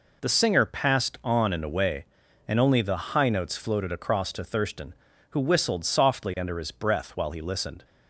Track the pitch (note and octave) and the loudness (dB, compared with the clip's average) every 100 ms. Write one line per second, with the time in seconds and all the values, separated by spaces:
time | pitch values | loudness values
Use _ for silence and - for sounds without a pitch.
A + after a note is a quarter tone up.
0 | _ _ A#2+ - A3+ E3+ A2 - C#3+ C3+ | _ _ -2 2 4 4 4 0 0 2
1 | - - B2 A#2 G#2+ E2+ D#2 E2 F#2+ C#2+ | 0 -6 0 2 2 0 -2 0 0 -2
2 | - _ _ _ - A2 C3+ B2+ G2 F2 | -10 _ _ _ -2 2 4 4 2 -2
3 | - D3+ C3 G#2 E2+ - - G#2 F#2+ E2+ | -2 2 2 0 -2 -6 -2 -2 -2 -6
4 | - G#2 F#2 - F2 A2 G#2 - C#2+ - | -2 -2 -2 -8 -4 -2 -2 -6 -14 -14
5 | _ _ _ D3+ C3+ F3 - F#2 E2+ - | _ _ _ -4 2 2 2 -4 0 4
6 | C3+ - G2+ F2+ F2+ E2+ D2+ - G#2+ F#2+ | 4 4 -4 -4 -4 -4 -8 -4 0 0
7 | - - D#2 D#2+ D#2+ F#2+ D#2+ - - _ | -2 -4 -4 -4 -6 -4 -6 -10 -20 _